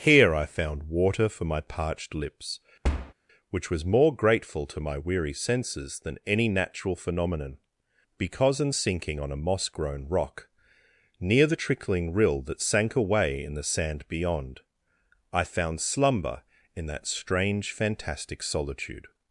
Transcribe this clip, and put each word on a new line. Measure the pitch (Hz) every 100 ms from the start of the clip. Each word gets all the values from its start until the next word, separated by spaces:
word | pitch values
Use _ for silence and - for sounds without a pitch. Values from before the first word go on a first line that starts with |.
Here | 156 147 101
I | 78 76
found | - 78 73 76
water | 82 92 95 110
for | -
my | 82 78
parched | - - 80 - -
lips, | 78 71 _ - - _ _ - - - _ _ _ _
which | 92 -
was | 85 87
more | 113 156
grateful | 127 110 117 - 78 71
to | -
my | 76 71
weary | 82 92 78
senses | 69 - 127 120 - 69 -
than | 82 - -
any | 104 117
natural | 95 87 - 98 87
phenomenon; | - 87 87 82 69 67 _ _ _ _ _ _
because | - - 139 139
in | 143
sinking | 135 117 90 - 73
on | 71
a |
moss | 71 82 95 -
grown | - 73 71 69
rock, | 90 73 - - _ _ _ _ _ _ _
near | 90 123
the | 151
trickling | 160 - 139 - 90 85
rill | 90 101 71
that | 67 -
sank | - 107 110
away | - 95 107 82 69
in | 71
the | 73
sand | - - 80 73 -
beyond, | 82 87 82 65 65 _ _ _ _ _ _ _
I | 90
found | 87 - 82 82
slumber | - - 139 120 71 62 _ _ _ -
in |
that | 78 71 -
strange, | - - 92 98 101 -
fantastic | - 107 107 - 76 - -
solitude. | - 82 71 67 - - - _ _